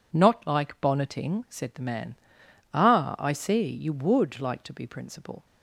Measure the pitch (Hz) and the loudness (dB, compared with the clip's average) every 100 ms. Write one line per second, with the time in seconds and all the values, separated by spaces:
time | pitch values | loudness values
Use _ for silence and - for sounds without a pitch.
0 | _ 160 196 233 - 147 147 - 143 139 | _ 6 6 6 -2 -2 -2 0 2 2
1 | 139 - 143 208 - - 131 - 127 113 | 0 -4 -4 -4 -6 -10 -10 -6 -6 -6
2 | 113 123 _ _ - _ _ 143 214 226 | -8 -16 _ _ -20 _ _ 2 4 4
3 | 131 - 143 147 - 220 165 123 147 143 | 0 -4 -2 -2 0 0 0 -4 -6 -2
4 | 147 262 160 117 131 123 - 131 123 - | 2 2 2 -2 -6 -6 -10 -12 -12 -10
5 | 127 - - - _ _ | -12 -14 -14 -14 _ _